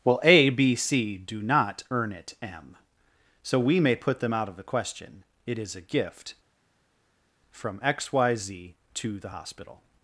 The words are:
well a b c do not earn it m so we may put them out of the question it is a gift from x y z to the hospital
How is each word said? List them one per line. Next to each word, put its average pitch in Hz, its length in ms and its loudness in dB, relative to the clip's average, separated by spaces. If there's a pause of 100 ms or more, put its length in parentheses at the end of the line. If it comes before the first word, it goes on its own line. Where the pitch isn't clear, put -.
well 123 200 4
a 156 260 8
b 131 260 4
c 110 420 -2
do 101 240 -10
not 110 500 -2
earn 117 200 -2
it 87 300 -14
m 82 340 -14 (680)
so - 160 0
we 139 200 4
may 135 160 4
put 131 240 -2
them 117 140 -2
out 110 160 -2
of 90 60 -16
the 95 80 -16
question - 600 -6 (220)
it 117 140 -6
is 104 160 -10
a 92 60 -14
gift 92 540 -6 (1160)
from 98 320 -8
x 143 300 -2
y 123 240 4
z 92 380 -12 (200)
to 104 240 -6
the 95 120 -14
hospital 98 540 -16 (220)